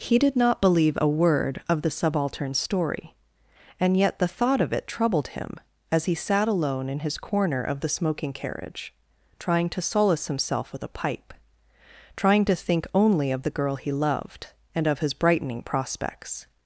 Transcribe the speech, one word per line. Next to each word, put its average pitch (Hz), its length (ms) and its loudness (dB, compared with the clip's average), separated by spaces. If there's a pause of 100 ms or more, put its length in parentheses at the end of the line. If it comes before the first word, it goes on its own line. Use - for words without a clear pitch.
He - 160 2
did 269 180 4
not 240 260 2
believe 165 380 4
a 151 80 2
word 151 600 2
of 156 140 2
the 160 80 0
subaltern's 143 640 -2
story, - 560 -4 (680)
and 185 160 2
yet 190 220 2
the 180 100 2
thought 254 320 0
of 160 140 0
it - 140 -4
troubled 214 400 0
him - 260 -8 (380)
as 165 140 2
he 175 100 0
sat 202 320 0
alone 139 420 -2
in 139 120 -4
his 147 180 -6
corner 180 420 0
of 143 200 -4
the 147 80 -2
smoking 151 440 -2
carriage, - 600 -10 (420)
trying 175 320 0
to 180 120 -6
solace 202 440 2
himself 135 480 -4
with - 80 -10
a - 140 -12
pipe, - 400 -6 (800)
trying 202 300 4
to 190 100 4
think 170 400 -2
only 185 360 4
of 131 120 -2
the 151 80 -2
girl 143 240 -2
he 143 160 -6
loved, 143 560 -2 (260)
and 160 140 0
of 147 120 0
his 147 140 0
brightening 151 480 0
prospects. - 840 -6 (180)